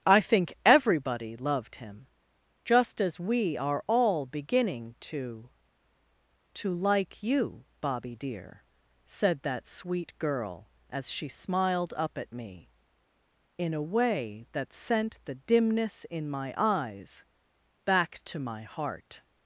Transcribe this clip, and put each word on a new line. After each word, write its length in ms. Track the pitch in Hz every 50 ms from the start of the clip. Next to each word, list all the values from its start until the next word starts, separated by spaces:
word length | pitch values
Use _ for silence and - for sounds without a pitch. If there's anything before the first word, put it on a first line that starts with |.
| _
"I 140 | - 190 214
think 360 | - - 226 196 175 - - _ _
everybody 720 | 208 262 302 - 196 175 151 - 135 120 113 113 110 113
loved 380 | 117 127 147 147 131 117 - -
him 320 | - 117 107 98 104 131 _ _ _ _ _ _ _ _ _ _ _ _
just 380 | - 233 247 240 - - -
as 180 | 202 180 - -
we 360 | 175 190 240 247 220 170 147
are 280 | 95 135 143 147 143 -
all 400 | - 226 247 247 220 180 156 135
beginning 720 | 127 - 151 143 - 240 254 247 202 139 117 117 117 117 _ - -
to 400 | - 143 131 123 117 110 113 123 _ _ _ _ _ _ _ _ _ _ _ _ _ _ _ _ _ _ _ _ _
to 180 | - - 196 180
like 480 | 175 185 196 202 202 196 _ - -
you, 440 | - 220 269 285 233 117 - - - _ _ _
Bobby 340 | - 143 131 120 120 123 117
dear," 500 | 110 139 135 117 92 90 - - - _ _ _ _ _ _ _ _ _
said 380 | - - - 214 185 170 139 -
that 240 | 143 127 117 -
sweet 500 | - - - - 175 180 180 170 - -
girl 540 | _ - 151 143 127 113 98 90 85 107 _ _ _ _ _
as 220 | - 139 131 -
she 160 | - - -
smiled 680 | 143 - - - - 180 185 190 185 180 180 180 170 -
up 220 | - 160 156 _
at 160 | 143 - _ -
me 380 | 120 117 101 92 87 - _ _ _ _ _ _ _ _ _ _ _ _ _ _ _ _ _ _ -
in 160 | 175 165 160
a 140 | 151 151 160
way 580 | 190 226 247 247 208 151 120 107 104 107 117 _ -
that 200 | 151 131 _ -
sent 460 | - - - 240 220 220 220 - - _
the 100 | - 131
dimness 720 | 131 _ - 233 233 226 220 220 220 226 208 - - -
in 220 | - 170 160 151
my 240 | 147 143 139 135 135 -
eyes 680 | - 214 220 202 170 131 113 101 98 92 - - - - _ _ _ _ _ _ _ _ _ _ _ _
back 380 | - 190 185 175 - - - _
to 140 | - - 160
my 240 | 135 120 110 107 113
heart. 580 | - - - 151 135 92 80 _ _ - - _ _ _ _ _